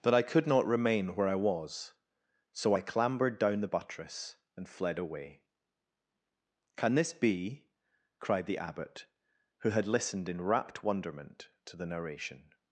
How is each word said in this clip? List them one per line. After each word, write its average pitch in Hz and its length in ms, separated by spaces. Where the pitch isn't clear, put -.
That 120 100
I 123 80
could 156 260
not 135 180
remain 110 500
where 98 120
I 95 80
was, 92 580
so - 220
I 98 100
clambered 123 560
down 104 220
the 101 80
buttress, - 680
and 92 120
fled 87 300
away." 76 460
"Can 117 180
this 165 200
be?" 104 560
cried 92 260
the 95 120
abbot, - 480
who 113 100
had 104 160
listened 101 420
in 87 140
rapt 107 420
wonderment 90 680
to - 100
the 87 100
narration. 78 680